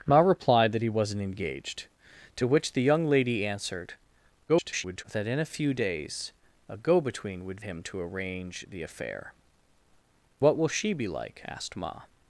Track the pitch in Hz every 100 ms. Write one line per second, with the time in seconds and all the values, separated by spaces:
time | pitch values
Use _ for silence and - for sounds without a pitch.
0 | - 147 180 175 - 117 113 110 113 107
1 | 107 104 98 92 82 67 - - - _
2 | - - - - 123 151 - - 127 156
3 | 160 139 123 117 104 101 - - 90 -
4 | _ _ _ _ - 165 - - - 92
5 | - 110 104 139 156 - 147 127 101 80
6 | 69 - - _ _ _ - 107 156 180
7 | 131 - 104 90 92 95 - 82 - 95
8 | 85 95 95 92 90 - - 95 78 -
9 | 58 50 - _ _ _ _ _ _ _
10 | _ _ _ _ 143 139 160 - 214 170
11 | 104 69 57 - - - - - 87 -
12 | - _